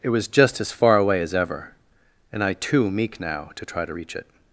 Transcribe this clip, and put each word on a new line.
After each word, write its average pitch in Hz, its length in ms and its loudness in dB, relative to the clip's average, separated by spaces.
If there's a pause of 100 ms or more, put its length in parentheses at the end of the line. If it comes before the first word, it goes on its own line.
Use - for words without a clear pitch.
It 135 60 -2
was 113 180 0
just - 320 4
as 107 120 -6
far 113 260 6
away 98 240 2
as 85 120 -4
ever, 82 400 -4 (580)
and 104 120 -4
I 98 100 -2
too 120 360 0
meek 107 300 -4
now 76 360 -8
to - 100 -12
try 85 200 -6
to 80 80 -12
reach 82 240 -10
it. - 120 -10 (260)